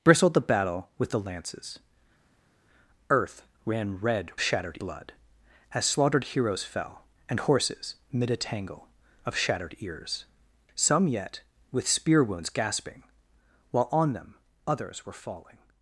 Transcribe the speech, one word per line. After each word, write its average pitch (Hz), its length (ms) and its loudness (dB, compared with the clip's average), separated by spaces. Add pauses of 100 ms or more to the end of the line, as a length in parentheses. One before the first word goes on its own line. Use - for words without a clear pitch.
Bristled 165 300 8
the 147 80 4
battle 95 560 0
with - 140 -2
the 120 80 0
lances; - 580 -10 (1300)
earth 117 340 2 (220)
Ran 107 320 -2
red 101 440 -2
shattered 87 400 -2
blood, - 340 -10 (640)
as 117 100 -2
slaughtered 143 400 2
heroes 110 380 -2
fell - 420 -8 (240)
And 123 120 -2
horses, - 560 0 (140)
mid 120 200 -2
a 117 60 0
tangle - 500 -8 (400)
of - 100 -6
shattered 90 440 -2
ears, - 440 -10 (500)
Some 175 320 4
yet 107 340 -4 (300)
with 127 160 -2
spear 160 360 4
wounds 90 260 -2
gasping, - 540 -6 (680)
while 123 220 2
on 156 220 2
them 80 200 -12 (320)
Others 117 380 -4
were 95 80 -12
falling. 107 460 -14 (220)